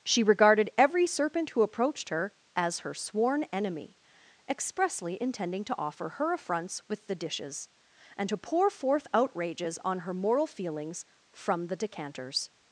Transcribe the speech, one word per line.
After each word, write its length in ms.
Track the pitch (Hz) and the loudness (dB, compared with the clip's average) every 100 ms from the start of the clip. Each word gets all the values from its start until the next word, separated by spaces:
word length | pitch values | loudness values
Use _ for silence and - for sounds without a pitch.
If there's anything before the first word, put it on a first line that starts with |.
She 200 | - 240 | 2 4
regarded 480 | 214 202 214 214 208 - | 6 8 8 8 4 6
every 300 | 277 349 | 6 6
serpent 460 | 349 - 302 339 320 | 2 2 0 0 -2
who 100 | 240 | 2
approached 480 | 208 - 262 - - | 2 2 0 0 -4
her, 240 | 165 196 _ _ | -2 -2 _ _
as 240 | - 175 175 | -2 -2 -2
her 140 | 143 | -8
sworn 520 | 151 - 208 233 294 302 | -10 -6 0 0 0 -2
enemy, 440 | 190 202 156 110 _ _ _ - _ - | -4 -4 -6 -12 _ _ _ -20 _ -8
expressly 680 | 277 - - 370 - 175 - | -6 -6 -2 -2 -2 -6 -4
intending 420 | 254 240 180 185 | -4 -4 -4 -4
to 100 | 208 - | -4 -4
offer 320 | 151 - 160 | -4 -6 -10
her 240 | - 311 | -4 -2
affronts 480 | 349 - 170 175 - _ | -2 -2 -4 -4 -12 _
with 180 | 214 - | -10 -6
the 80 | |
dishes, 540 | 180 160 - 139 139 - _ _ _ - - | -8 -6 -8 -10 -12 -16 _ _ _ -18 -8
and 120 | 196 | -4
to 100 | 202 | -4
pour 320 | - 330 403 | -2 2 2
forth 380 | - 262 285 - | 0 0 0 2
outrages 640 | 214 262 175 170 160 170 165 | 2 2 -2 -6 -4 -6 -4
on 160 | 185 185 | -4 -4
her 140 | 175 | -4
moral 340 | 185 202 254 311 | -2 0 0 0
feelings 580 | - 180 151 151 175 - _ _ | -4 -6 -6 -8 -10 -16 _ _
from 360 | - - 175 170 | -8 -2 -2 -2
the 80 | 180 | -4
decanters. 760 | 214 - 147 139 131 139 - _ _ | -6 -6 -10 -10 -6 -6 -6 _ _